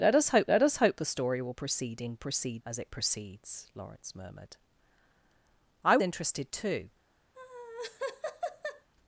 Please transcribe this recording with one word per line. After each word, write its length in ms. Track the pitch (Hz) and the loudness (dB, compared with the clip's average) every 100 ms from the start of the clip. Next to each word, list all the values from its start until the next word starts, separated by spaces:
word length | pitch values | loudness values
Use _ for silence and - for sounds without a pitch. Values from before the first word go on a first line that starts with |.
"Let 140 | 175 | 6
us 140 | 269 - | 6 6
hope 200 | 233 - | 4 6
let 140 | 180 | 6
us 140 | 285 - | 6 6
hope 200 | 214 - | 4 4
the 80 | |
story 380 | 151 - 127 127 | -4 0 0 0
will 100 | 123 | -4
proceed 500 | 127 135 - 123 117 | -6 -6 -4 -4 -4
in 140 | 120 | -8
proceed 500 | 117 143 - 131 117 120 | -6 -4 -4 -4 -6 -8
as 140 | 120 | -8
it 100 | - | -8
proceeds," 800 | - - - 104 101 - - - 117 | -4 -4 -4 -8 -14 -14 -14 -14 -14
Lawrence 400 | 101 104 - 98 | -12 -14 -16 -14
murmured. 420 | 92 98 95 - _ _ _ _ _ _ _ _ _ _ _ _ | -14 -16 -18 -20 _ _ _ _ _ _ _ _ _ _ _ _
"I 140 | 165 247 | 4 4
interested 500 | 185 - 165 - 135 | 4 -2 -6 -4 -8
too. 380 | - 214 135 - _ _ _ _ - 508 494 466 453 466 - 523 - 605 - 659 - 605 508 _ _ | -6 -4 -4 -6 _ _ _ _ -20 -18 -16 -14 -12 -12 -6 -8 -6 -10 -6 -8 -6 -10 -10 _ _